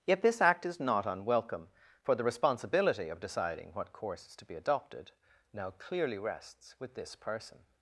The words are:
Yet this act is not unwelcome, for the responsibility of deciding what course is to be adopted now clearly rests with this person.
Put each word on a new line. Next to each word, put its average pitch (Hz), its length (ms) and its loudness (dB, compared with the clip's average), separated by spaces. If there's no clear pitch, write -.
Yet 185 160 4
this 226 200 4
act 175 240 6
is 175 140 -4
not 117 260 2
unwelcome, 98 600 0
for 131 120 4
the 117 80 -2
responsibility 123 840 2
of 82 100 -8
deciding 85 540 -6
what 90 200 -8
course 95 340 -8
is - 80 -20
to - 100 -20
be 90 80 -14
adopted 82 580 -4
now 95 260 -8
clearly 147 400 -4
rests - 600 -10
with 127 160 -14
this - 220 -12
person. - 420 -10